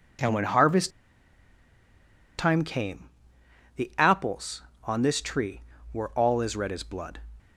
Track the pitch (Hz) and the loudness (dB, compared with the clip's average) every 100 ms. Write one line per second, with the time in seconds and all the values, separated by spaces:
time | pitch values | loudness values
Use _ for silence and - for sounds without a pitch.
0 | _ - 123 107 101 120 156 185 180 _ | _ -2 0 2 2 4 6 4 0 _
1 | _ _ _ _ - _ _ _ _ _ | _ _ _ _ -20 _ _ _ _ _
2 | _ _ _ - 170 160 156 131 101 85 | _ _ _ -2 2 2 0 -4 -6 -8
3 | - _ - _ _ _ _ - 127 - | -18 _ -20 _ _ _ _ -8 -6 4
4 | 160 185 123 98 - - - _ - 113 | 4 4 0 -6 -10 -14 -16 _ -4 2
5 | 135 143 - 143 101 - - - - 113 | 2 0 -4 -2 -2 -6 -20 -20 -10 -8
6 | 107 - 117 120 113 101 98 90 - 92 | -4 2 2 2 -2 -2 -4 -4 -8 -10
7 | 80 - - - _ | -10 -14 -16 -20 _